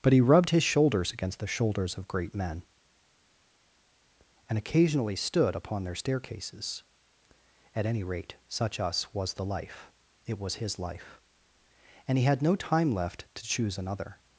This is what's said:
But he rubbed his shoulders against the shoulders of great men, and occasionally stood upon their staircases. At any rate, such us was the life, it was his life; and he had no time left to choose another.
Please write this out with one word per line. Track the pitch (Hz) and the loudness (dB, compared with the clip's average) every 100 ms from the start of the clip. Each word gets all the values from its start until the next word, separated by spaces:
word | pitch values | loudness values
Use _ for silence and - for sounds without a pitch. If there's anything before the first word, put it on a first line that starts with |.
But | 131 | 8
he | 131 | 8
rubbed | 123 160 175 | 10 8 8
his | 165 | 2
shoulders | - 147 151 104 87 | 4 4 4 4 -2
against | - 95 - | -4 -6 -4
the | 101 | -8
shoulders | - 113 101 92 - | 0 0 0 -2 -6
of | 90 | -6
great | 95 82 | -4 -4
men, | 98 90 82 - _ _ _ _ _ _ _ _ _ _ _ _ _ _ _ _ _ - | -4 -4 -6 -12 _ _ _ _ _ _ _ _ _ _ _ _ _ _ _ _ _ -4
and | 113 | -4
occasionally | - 160 170 143 107 98 | 2 4 4 2 0 -2
stood | - 175 120 | -2 2 2
upon | - - 104 | 0 -6 -6
their | 92 | -4
staircases. | 87 - 131 - 95 - - - - _ _ _ _ _ _ _ _ _ | -4 -4 -4 -6 -12 -12 -12 -12 -12 _ _ _ _ _ _ _ _ _
At | 113 104 | -4 -2
any | 117 | -2
rate, | 92 90 - - _ | -4 -6 -8 -18 _
such | - 110 - | -4 -2 -2
us | 90 78 - | -2 -2 -4
was | 101 95 | -6 -6
the | - | -4
life, | 95 95 82 - - _ _ _ - | -6 -6 -8 -16 -20 _ _ _ -8
it | 101 | -6
was | 98 - | -6 -6
his | 107 - | -6 -6
life; | 87 85 - - _ _ _ _ _ _ _ - - | -8 -10 -16 -20 _ _ _ _ _ _ _ -12 -2
and | 131 | 2
he | |
had | 127 135 | 4 4
no | 151 196 | 2 0
time | - 160 165 | 2 2 2
left | 98 87 - - | 0 -2 -6 -16
to | - | -16
choose | - - 110 95 | -6 -2 -2 -4
another. | 92 101 - - _ | -6 -6 -8 -12 _